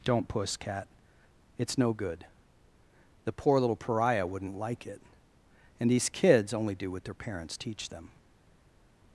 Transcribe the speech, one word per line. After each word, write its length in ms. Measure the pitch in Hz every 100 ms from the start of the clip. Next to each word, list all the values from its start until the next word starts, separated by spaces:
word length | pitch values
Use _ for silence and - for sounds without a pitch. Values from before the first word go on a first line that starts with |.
"Don't, 240 | - 117 -
Puss 300 | 113 98 -
cat; 300 | - 98 - - _ _ _ _ _ -
it's 180 | 120 -
no 160 | 120
good. 320 | 107 95 82 - - _ _ _ _ _ _ _ _
The 80 | -
poor 260 | - 151 135
little 160 | 123
pariah 520 | 107 - 110 117 113 90
wouldn't 280 | 95 95
like 320 | 98 110 123 104
it. 160 | 101 - - _ _ _ - - _
And 140 | 117
these 180 | 123 -
kids 440 | - 196 127 98
only 220 | 113 107
do 140 | 95 95
what 140 | 92
their 120 | -
parents 420 | 98 - 92 82 -
teach 320 | 120 107 -
them." 240 | 85 85 - _ _ _ _ _ _ _ _ -